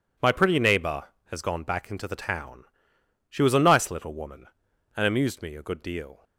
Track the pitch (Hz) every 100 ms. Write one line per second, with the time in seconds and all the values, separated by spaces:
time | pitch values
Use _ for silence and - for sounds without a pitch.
0 | _ _ 123 - 185 160 113 98 80 71
1 | - _ _ 87 98 85 80 87 - 101
2 | 101 - - 90 - - _ _ _ _
3 | _ _ _ - 139 135 165 147 - 82
4 | 82 78 76 67 62 _ _ _ _ -
5 | 104 113 135 - 85 76 76 85 87 87
6 | 71 67 _